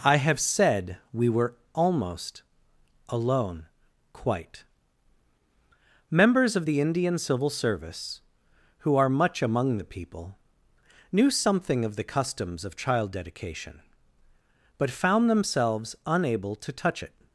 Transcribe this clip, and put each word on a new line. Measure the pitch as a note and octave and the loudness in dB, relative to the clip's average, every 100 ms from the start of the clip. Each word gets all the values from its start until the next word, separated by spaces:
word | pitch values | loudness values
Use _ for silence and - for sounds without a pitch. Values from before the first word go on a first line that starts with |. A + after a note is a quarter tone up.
I | C#3+ | 4
have | C#3+ D3 D3 | 4 2 0
said | - - F#3 G#2 F#2 F2+ _ | 0 2 2 2 -4 -14 _
we | A#2 A#2+ | 0 2
were | A2+ A#2+ - _ | 2 -2 -4 _
almost | - F3 E3+ F2+ F2 - - _ _ _ _ _ _ - | -2 0 0 -2 -6 -12 -16 _ _ _ _ _ _ -6
alone, | A#2+ A#2 C3 G2+ E2+ D#2 _ _ _ _ | -4 0 -2 -2 -8 -16 _ _ _ _
quite. | - B2+ F#2 E2 - _ _ _ _ _ _ _ _ _ _ _ _ _ _ _ | -6 -4 -4 -8 -20 _ _ _ _ _ _ _ _ _ _ _ _ _ _ _
Members | D#3+ A3 B3+ B3 | 4 6 6 2
of | G3 | 2
the | D#3+ C#3+ | 0 0
Indian | D3+ E3 F3 E3+ | 2 0 0 -2
Civil | - B2+ C#3+ | 0 0 0
Service, | - A#2+ F2+ E2 - - - _ _ _ _ _ _ | 0 0 0 -6 -12 -14 -16 _ _ _ _ _ _
who | D#3 C#3 | 2 4
are | C3+ | 4
much | C3+ F3 - | 4 0 0
among | A#2+ A#2 C3+ A2 | 0 0 0 -2
the | |
people, | F2 - E2+ E2 F2 - _ _ _ _ _ - _ | -6 -12 -12 -12 -14 -16 _ _ _ _ _ -20 _
knew | F#3 C4+ | 4 4
something | - A3 G3 - B2+ | 4 0 0 0 0
of | A2+ G#2 | 0 -4
the | |
customs | G2+ C#3 B2+ - F#2 F2 | -4 -2 -4 -6 -6 -6
of | F#2+ - | -10 -8
child | - B2 G#2 | -2 0 0
dedication, | F#2+ E2+ - F#2 D#2 D2 C#2+ _ _ _ _ _ _ _ _ _ _ | -6 -10 -10 -10 -10 -14 -18 _ _ _ _ _ _ _ _ _ _
but | C3+ | -4
found | - F3+ G#3+ A#3 | 0 2 4 4
themselves | A3 G3 C#3+ A#2 A2 A2+ - - | 4 2 0 0 0 -6 -10 -2
unable | E3+ D#3 A2+ G2 | 0 0 -2 -2
to | G#2+ - | -8 -10
touch | - F3 - | -4 -4 -4
it. | - _ _ | -14 _ _